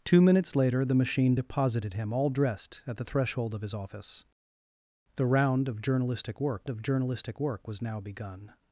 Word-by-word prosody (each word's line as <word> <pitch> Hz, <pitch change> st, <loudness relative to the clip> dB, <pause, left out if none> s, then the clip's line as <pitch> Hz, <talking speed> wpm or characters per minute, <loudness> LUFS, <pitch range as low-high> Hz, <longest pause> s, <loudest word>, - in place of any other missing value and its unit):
Two 175 Hz, -1 st, +7 dB
minutes 185 Hz, -3 st, +6 dB
later 130 Hz, -1 st, +3 dB
the 135 Hz, 0 st, +1 dB
machine 130 Hz, 0 st, +4 dB
deposited 125 Hz, -5 st, -1 dB
him 110 Hz, +1 st, -4 dB
all 135 Hz, +4 st, +1 dB
dressed 130 Hz, -6 st, -2 dB
at 120 Hz, -3 st, -7 dB
the 125 Hz, -, -5 dB
threshold 120 Hz, -3 st, -2 dB
of 110 Hz, -, -7 dB
his 105 Hz, 0 st, -6 dB
office. 100 Hz, -2 st, -9 dB, 0.9 s
The 130 Hz, -, +1 dB
round 135 Hz, +1 st, +3 dB
of 110 Hz, -4 st, -6 dB
journalistic 125 Hz, -2 st, -1 dB
work 135 Hz, -6 st, -3 dB
of 110 Hz, -4 st, -6 dB
journalistic 130 Hz, -2 st, -2 dB
work 125 Hz, -8 st, -4 dB
was 105 Hz, -1 st, -8 dB
now 110 Hz, -2 st, -5 dB
begun. 100 Hz, -1 st, -12 dB
125 Hz, 180 wpm, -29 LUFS, 110-135 Hz, 0.9 s, Two